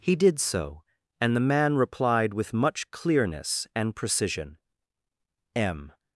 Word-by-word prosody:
He 180 - +3
did 185 -5 +5
so, 80 - -2 0.4
and 120 0 +3
the - - +2
man 145 +3 +3
replied 120 -4 +1
with 110 +2 -5
much 120 +8 0
clearness 120 - -1
and 110 -1 -2
precision. 75 -4 -2 1.0
M. 85 -11 -3
115 Hz, 125 wpm, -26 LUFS, 95-140 Hz, 1.0 s, did